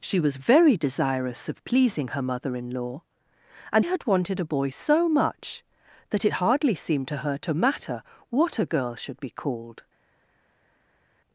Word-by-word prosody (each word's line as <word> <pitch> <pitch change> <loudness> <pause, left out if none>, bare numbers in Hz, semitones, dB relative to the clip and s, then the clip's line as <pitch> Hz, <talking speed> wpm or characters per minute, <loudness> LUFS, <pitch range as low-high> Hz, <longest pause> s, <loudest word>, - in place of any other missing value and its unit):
She 190 - +1
was 145 -4 +1
very 270 - +6
desirous 130 -4 -1
of - - -7
pleasing 240 - +2
her 140 0 -3
mother 125 0 -3
in 120 0 -7
law, 125 +4 -6 0.7
and - - +5
had 360 -1 -2
wanted 190 -3 +1
a 160 - -5
boy 140 -2 0
so 305 - +2
much 305 -2 0 0.5
that 210 -1 -1
it 210 - +3
hardly 245 - +3
seemed 145 -5 -2
to 150 0 -4
her 145 -2 -3
to 155 - -2
matter 255 - 0 0.3
what 300 +2 +2
a 215 - +2
girl 125 -7 -2
should 135 +3 -8
be 135 -4 -7
called. 115 -4 -7
150 Hz, 165 wpm, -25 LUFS, -, 0.7 s, very